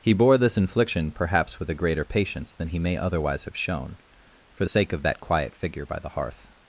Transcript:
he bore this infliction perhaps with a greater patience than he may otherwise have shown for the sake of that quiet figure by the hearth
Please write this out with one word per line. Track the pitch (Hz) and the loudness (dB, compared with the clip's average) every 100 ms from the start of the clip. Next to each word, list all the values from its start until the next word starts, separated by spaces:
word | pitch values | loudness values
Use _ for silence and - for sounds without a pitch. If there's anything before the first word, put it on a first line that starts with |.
he | 113 | 4
bore | 101 123 135 | 6 6 6
this | 120 - | 4 2
infliction | 95 - 113 87 78 | 0 2 0 0 -2
perhaps | - 82 90 78 - | -2 0 2 0 -6
with | 82 | -6
a | |
greater | 76 85 76 | -2 0 0
patience | 76 107 98 - - | 0 -2 -2 -6 -10
than | - 80 | -8 -4
he | 85 | -2
may | 87 90 | -2 -2
otherwise | 90 85 73 71 | -2 0 -2 -4
have | - | -6
shown | - - 80 65 - _ - - _ _ | -8 -6 -6 -8 -14 _ -20 -20 _ _
for | - | -4
the | 95 | 0
sake | 107 95 | 2 0
of | 80 | 0
that | 73 - | -2 -2
quiet | - 82 69 | -2 -2 -2
figure | - 90 - 71 | -6 -8 -6 -8
by | - | -8
the | 76 | -8
hearth | - 62 - - _ | -6 -6 -8 -20 _